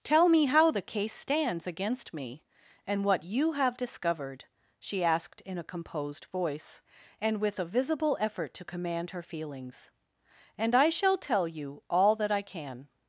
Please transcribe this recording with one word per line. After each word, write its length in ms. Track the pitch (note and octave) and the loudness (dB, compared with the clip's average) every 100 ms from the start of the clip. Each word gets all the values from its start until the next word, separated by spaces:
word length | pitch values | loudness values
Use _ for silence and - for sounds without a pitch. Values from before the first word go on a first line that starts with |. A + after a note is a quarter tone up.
"Tell 260 | - D#4 F4 | 4 6 8
me 160 | E4 | 6
how 260 | C#4 D4 D#4+ | 6 6 6
the 100 | A3 | 4
case 320 | - G#3+ G#3+ | -4 -4 -4
stands 540 | - - D4+ C#4+ E3+ F3+ | -6 -2 0 0 -2 -6
against 440 | E3+ G3+ B3+ - | -4 -4 -4 -6
me 320 | D#3 B2+ C3+ _ _ _ _ - | -8 -8 -10 _ _ _ _ -4
and 180 | G3+ | 0
what 180 | G3+ F#3 | 2 2
you 280 | E3+ A3+ D#4+ | 0 0 0
have 260 | C#4+ C4 A#3 | 2 0 0
discovered," 680 | B3 - E3+ D#3+ C3+ C3 - _ _ _ | -8 -2 -2 -2 -6 -10 -18 _ _ _
she 240 | - G3 | -6 0
asked 380 | E3+ E3 - - | 2 2 -2 -14
in 160 | - F3+ | -8 -8
a 120 | - | -6
composed 540 | F3 E3 D#3+ D3 D3 - | -10 -6 -6 -6 -8 -8
voice, 540 | F#3 E3+ D3 - - _ - - _ | -4 -2 -4 -10 -20 _ -20 -20 _
and 220 | A3 G#3+ | -2 0
with 180 | G#3 G3+ | 0 -2
a 80 | F3 | -2
visible 480 | A3 C4 D4 D#4 B3+ | 0 0 0 0 0
effort 360 | A3 - D3+ | -2 -4 -6
to 160 | - F#3 | -8 -10
command 400 | F3 F3 E3+ F3 | -6 -4 -4 -4
her 120 | F3+ | -8
feelings. 680 | E3+ D#3+ D3+ C3+ B2+ - - _ _ _ _ _ _ - | -10 -8 -8 -8 -12 -14 -20 _ _ _ _ _ _ -4
"And 160 | A3+ | 2
I 140 | B3 D#4 | 4 4
shall 300 | D#4+ G4 F#4+ | 4 2 2
tell 280 | - G#3+ E3+ | 2 2 2
you 360 | D#3+ C#3+ C#3+ _ | -4 -8 -10 _
all 260 | F3 G3+ G#3+ | 4 4 4
that 160 | G#3 | 0
I 100 | G3+ | -2
can." 460 | G3 F3+ C#3+ B2 C#3+ _ | -4 -10 -10 -10 -14 _